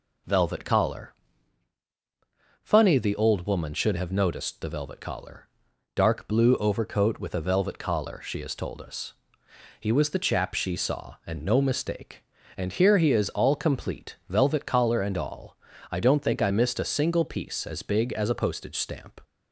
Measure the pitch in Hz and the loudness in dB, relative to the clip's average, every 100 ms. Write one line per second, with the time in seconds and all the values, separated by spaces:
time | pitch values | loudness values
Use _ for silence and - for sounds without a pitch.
0 | _ _ - 95 87 85 - 110 80 69 | _ _ -2 0 2 -2 0 2 2 -4
1 | - _ _ _ _ _ _ _ _ _ | -14 _ _ _ _ _ _ _ _ _
2 | _ _ _ _ _ _ _ 214 214 139 | _ _ _ _ _ _ _ 6 6 4
3 | 101 101 110 101 87 95 78 73 - 90 | 2 2 2 2 2 -2 -2 -2 0 0
4 | 87 95 92 73 - - 80 78 69 - | -2 0 0 0 -8 -6 -6 -6 -8 -10
5 | - 60 - - _ _ _ _ _ - | -8 -8 -10 -18 _ _ _ _ _ 2
6 | 98 113 - 110 120 123 104 104 104 104 | 2 2 -2 4 4 4 2 0 -2 2
7 | 104 - 92 87 82 95 95 - - 82 | 2 0 -4 -2 0 0 0 -6 -4 -2
8 | 69 - - 76 67 - 69 - - - | -4 -10 -8 -8 -8 -8 -8 -8 -12 -12
9 | - _ _ _ _ - - - 107 123 | -14 _ _ _ _ -20 -20 -6 0 2
10 | 147 135 - 95 92 - - 87 - 73 | 2 0 0 0 0 -4 -4 -4 -4 -6
11 | - - - 80 80 123 139 127 - - | -8 -14 -8 -6 0 2 2 -2 -6 -8
12 | - - _ _ - - 92 - 190 202 | -12 -20 _ _ -16 -6 -6 4 4 6
13 | 160 113 98 - 123 143 156 139 - - | 4 4 2 2 2 2 0 0 -2 -6
14 | - - - 95 135 143 - 127 120 117 | -10 -20 -2 2 2 0 0 0 2 2
15 | 101 90 69 - 55 _ _ - - 87 | 0 -2 -4 -8 -16 _ _ -20 -8 0
16 | 113 147 - - 104 101 120 - 87 - | 2 4 0 0 2 2 0 0 -4 0
17 | 160 170 - - - - - 76 - 104 | 0 0 -2 -4 -6 -10 -8 -8 -2 0
18 | 123 - 107 117 98 - - - - 71 | 0 -2 -2 0 -2 -4 -8 -8 -8 -8
19 | - - - _ _ | -12 -20 -20 _ _